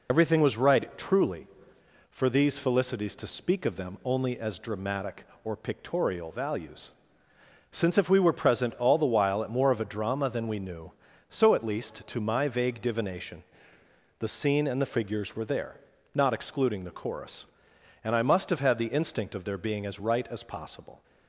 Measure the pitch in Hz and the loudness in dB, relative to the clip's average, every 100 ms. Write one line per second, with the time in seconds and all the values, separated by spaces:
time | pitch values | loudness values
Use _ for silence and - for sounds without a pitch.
0 | - 147 151 160 147 110 135 135 - - | 2 4 6 6 4 4 4 4 2 -12
1 | - 196 156 85 71 - - _ _ _ | 0 2 2 -2 -12 -20 -20 _ _ _
2 | _ - 131 127 143 - 131 127 123 107 | _ 0 2 4 2 2 2 2 0 -4
3 | 104 - 107 - - 190 113 90 90 95 | -6 -6 -10 -6 -2 0 0 -4 -8 -6
4 | 127 131 131 123 110 95 - 98 98 98 | -2 0 0 -2 -6 -6 -6 -4 -4 -4
5 | 95 - - - 110 104 - - - 175 | -6 -10 -20 -12 -8 -6 -6 -8 -6 -2
6 | 139 90 82 107 139 127 76 76 - _ | 0 -2 -6 -6 -6 -6 -8 -14 -16 _
7 | _ _ _ _ - _ _ - 170 185 | _ _ _ _ -20 _ _ 0 2 2
8 | 175 190 175 - 139 117 120 - 123 156 | 4 4 4 4 2 4 0 0 2 4
9 | 143 113 98 98 107 120 135 113 101 104 | 4 4 4 2 -2 0 2 2 -2 -2
10 | 110 139 139 117 113 104 95 85 82 _ | -2 0 -2 -2 -4 -4 -6 -10 -14 _
11 | _ _ _ - 220 160 113 107 - - | _ _ _ 4 4 4 2 -4 -4 -14
12 | - 120 107 117 143 120 123 117 117 110 | -10 -4 -2 0 0 0 -2 -2 -4 -2
13 | 101 90 - 82 _ _ - _ _ _ | -4 -6 -10 -14 _ _ -20 _ _ _
14 | _ _ 113 - 147 143 147 127 135 123 | _ _ -6 0 2 2 0 0 -2 -2
15 | 98 107 101 - 110 135 73 - _ _ | -2 -4 -4 -8 -4 -4 -4 -12 _ _
16 | _ - 139 113 - - 127 101 90 - | _ 0 0 0 -6 -2 0 0 -8 -8
17 | 127 80 67 - - _ _ _ _ _ | -8 -8 -10 -16 -18 _ _ _ _ _
18 | 110 117 123 180 - 151 139 117 117 135 | 0 2 4 2 2 0 2 2 0 0
19 | 160 - 101 101 92 98 110 104 101 98 | 0 -4 -4 -6 -6 -4 -4 -4 -4 -4
20 | 104 120 120 117 - 90 76 - - - | -2 0 -2 -10 -10 -12 -10 -16 -18 -20
21 | _ _ | _ _